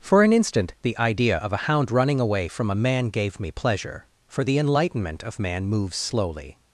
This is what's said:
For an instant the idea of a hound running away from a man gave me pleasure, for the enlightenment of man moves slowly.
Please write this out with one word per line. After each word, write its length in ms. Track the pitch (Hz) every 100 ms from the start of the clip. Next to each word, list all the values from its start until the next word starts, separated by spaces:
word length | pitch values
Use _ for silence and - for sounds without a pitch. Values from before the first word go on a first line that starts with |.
For 220 | - 196
an 100 | 214
instant 400 | 226 214 - 90 -
the 160 | 123 113
idea 400 | 117 107 120 85
of 160 | 101
a 160 | 101 -
hound 240 | 151 120
running 280 | 120 131 139
away 280 | 117 101 85
from 220 | - 107
a 40 |
man 360 | 98 123 131 120
gave 280 | 110 104 -
me 140 | 90
pleasure, 540 | - 127 101 - - _ _ _
for 180 | -
the 140 | 127 143
enlightenment 640 | 147 143 170 117 87 80
of 160 | 113 -
man 280 | 92 90 98
moves 300 | 107 98 -
slowly. 640 | - 117 92 76 67 - _